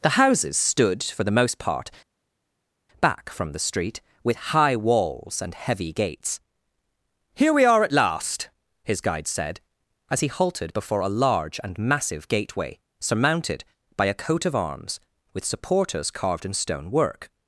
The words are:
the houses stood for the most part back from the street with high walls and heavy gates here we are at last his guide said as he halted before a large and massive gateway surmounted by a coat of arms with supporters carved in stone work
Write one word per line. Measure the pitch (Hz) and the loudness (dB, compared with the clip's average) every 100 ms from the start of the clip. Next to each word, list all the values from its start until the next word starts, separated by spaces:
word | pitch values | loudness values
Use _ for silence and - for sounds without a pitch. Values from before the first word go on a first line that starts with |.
the | 151 190 | 2 6
houses | 269 247 71 71 | 6 4 0 0
stood | - - 110 90 | 0 4 4 2
for | - - | -4 -2
the | 101 110 | 2 2
most | 123 - | 2 0
part | - 67 - - _ _ _ _ _ _ _ _ _ _ | -4 -4 -6 -18 _ _ _ _ _ _ _ _ _ _
back | 160 - - | 0 0 -10
from | - 80 | -6 -6
the | 73 | -4
street | - 101 90 - _ _ | -2 -2 -4 -6 _ _
with | 120 113 - | -2 -2 0
high | 156 147 120 | 2 4 2
walls | 110 117 85 64 - - | 4 2 2 -4 -10 -8
and | 90 | -8
heavy | - - 101 85 | -6 -2 -2 -2
gates | 78 98 - - - _ _ _ _ _ _ _ _ _ | -2 -2 -4 -8 -8 _ _ _ _ _ _ _ _ _
here | - 302 | 2 4
we | 294 | 6
are | 247 226 | 6 6
at | 214 | 4
last | 143 104 80 - - - _ _ _ | 4 2 0 -6 -8 -10 _ _ _
his | - 101 | -4 -2
guide | - 80 78 | -2 -2 -4
said | - 78 - _ _ _ _ _ | -4 -6 -8 _ _ _ _ _
as | 139 | -2
he | 147 | -2
halted | - 185 - 82 | 0 -2 0 -6
before | 107 - 104 | -6 -2 -2
a | 95 104 | 0 2
large | 135 98 78 - | 2 2 -2 -8
and | 98 92 | -10 -4
massive | 113 143 - 78 - | 0 0 -2 -8 -2
gateway | 107 104 - 71 - _ _ | -2 -2 -6 -6 -8 _ _
surmounted | - 113 139 165 - 78 - _ _ - | -2 2 2 0 -2 -6 -8 _ _ 0
by | 98 | 0
a | |
coat | 101 - 165 | 0 -2 0
of | 180 | 0
arms | 135 82 67 - - _ _ _ | 0 -2 -6 -10 -12 _ _ _
with | 95 - | -8 -6
supporters | - - 190 185 80 73 | -8 0 0 0 -4 -6
carved | - 95 85 | -2 -2 -2
in | 95 | -4
stone | 98 - 76 80 | -4 -4 -4 -2
work | 139 113 - - _ | 0 0 -4 -20 _